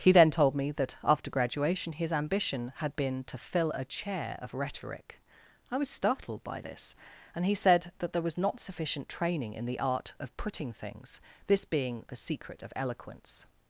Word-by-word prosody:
He 185 - +9
then 170 -4 +10
told 145 -3 +4
me 140 +1 -1
that 135 -3 -2
after 150 0 +3
graduation 145 +7 0
his 165 +1 -3
ambition 150 -5 0
had 150 -3 -4
been 130 -3 -2
to 130 - -7
fill 160 +5 -1
a 130 - -4
chair 190 +8 -4
of - - -11
rhetoric. - - -7 0.5
I 260 - 0
was 280 -1 +5
startled - - +1
by - - -7
this, - - -4 0.4
and 175 +2 -1
he 205 - +3
said 175 -3 +7
that 175 - -3
there 175 - +1
was 165 -2 -2
not 200 +7 0
sufficient 160 -6 -2
training 160 -11 -2
in 115 - -7
the 125 +1 -4
art 130 -1 -1
of 140 -4 -10
putting 160 -11 -4
things, 115 - -9 0.2
this 200 0 +6
being 125 -7 -2
the - - -9
secret - - +1
of - - -12
eloquence. - - -4
155 Hz, 190 wpm, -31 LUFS, 135-175 Hz, 0.5 s, then